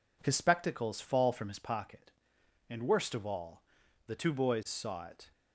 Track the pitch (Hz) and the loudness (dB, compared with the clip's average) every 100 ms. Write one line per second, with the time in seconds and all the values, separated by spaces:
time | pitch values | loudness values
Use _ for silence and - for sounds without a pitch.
0 | _ _ - - - 175 170 - 113 113 | _ _ 0 2 4 4 2 -2 -4 -4
1 | - 131 127 120 104 101 - 110 98 - | 0 4 4 2 -8 -8 -4 -6 -6 -18
2 | - _ _ _ _ _ _ 117 123 208 | -20 _ _ _ _ _ _ -6 2 2
3 | - 123 101 98 85 87 _ _ _ _ | 2 -4 -4 -6 -6 -14 _ _ _ _
4 | - 110 165 139 127 117 - - 113 90 | -12 -2 -2 2 2 2 -2 -6 -6 -6
5 | 85 - - _ _ | -8 -16 -20 _ _